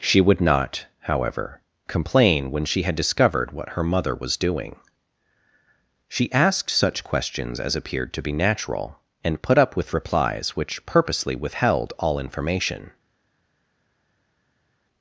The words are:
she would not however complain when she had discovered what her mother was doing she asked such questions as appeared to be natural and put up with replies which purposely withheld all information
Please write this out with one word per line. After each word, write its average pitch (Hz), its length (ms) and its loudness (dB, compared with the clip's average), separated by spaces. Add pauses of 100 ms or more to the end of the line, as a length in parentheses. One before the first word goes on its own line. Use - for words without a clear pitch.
she - 160 4
would 92 220 6
not 69 460 2 (140)
however 57 600 -4 (240)
complain 80 640 4
when 76 160 -2
she 92 160 -2
had 85 140 -2
discovered 78 560 0
what 73 180 -8
her 87 140 -4
mother 82 320 0
was 62 200 -4
doing 78 400 -2 (1300)
she - 220 -2
asked 156 400 2
such - 320 0
questions 62 560 -4
as - 160 -2
appeared 67 380 -4
to - 80 -4
be 73 100 -4
natural 73 680 -2 (240)
and 80 200 -2
put - 160 4
up 135 160 2
with - 180 -2
replies 67 640 -2
which - 320 -6
purposely - 480 0
withheld 71 640 0
all 76 180 0
information 71 760 -4 (2000)